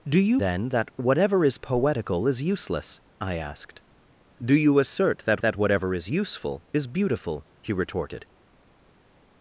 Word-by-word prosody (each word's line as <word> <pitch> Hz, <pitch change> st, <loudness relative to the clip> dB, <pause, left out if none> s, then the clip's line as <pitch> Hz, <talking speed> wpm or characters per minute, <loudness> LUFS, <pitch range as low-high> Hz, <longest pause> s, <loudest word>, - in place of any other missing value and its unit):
"Do 155 Hz, +6 st, +4 dB
you 225 Hz, +7 st, +4 dB
then, 105 Hz, -, 0 dB
that 120 Hz, -4 st, 0 dB
whatever 170 Hz, +9 st, +3 dB
is 135 Hz, -4 st, +3 dB
poetical 125 Hz, -6 st, -1 dB
is 135 Hz, -2 st, +1 dB
useless?" 190 Hz, +5 st, -3 dB, 0.2 s
I 95 Hz, -2 st, -4 dB
asked. 75 Hz, -3 st, -10 dB, 0.6 s
"Do 130 Hz, +4 st, +3 dB
you 145 Hz, -1 st, +6 dB
assert 135 Hz, -3 st, +3 dB
that -, -, +2 dB
that 100 Hz, -, +1 dB
whatever 100 Hz, -2 st, +1 dB
is 90 Hz, +2 st, -4 dB
useful 150 Hz, -, -3 dB
is 150 Hz, -2 st, 0 dB
beautiful?" 195 Hz, +11 st, -3 dB
he -, -, -4 dB
retorted. -, -, -5 dB
130 Hz, 145 wpm, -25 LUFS, 100-150 Hz, 0.6 s, you